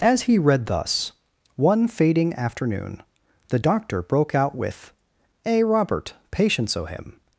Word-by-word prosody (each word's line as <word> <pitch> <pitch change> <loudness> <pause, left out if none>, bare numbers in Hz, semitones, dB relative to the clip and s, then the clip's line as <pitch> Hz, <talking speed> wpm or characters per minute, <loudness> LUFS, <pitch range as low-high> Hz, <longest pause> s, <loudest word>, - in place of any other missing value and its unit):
As 235 +2 +4
he 235 -4 +4
read 140 -7 +3
thus, 105 - -1 0.4
one 205 - +4
fading 165 -6 +2
afternoon, 110 -5 -5 0.5
the 125 - +1
doctor 205 - 0
broke 140 +13 0
out 140 0 +1
with, - - -8 0.5
'Eh, 225 0 +2
Robert, 220 -2 0 0.2
patience 180 - +1
o' - - -6
him! - - -14
160 Hz, 140 wpm, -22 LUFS, -, 0.5 s, As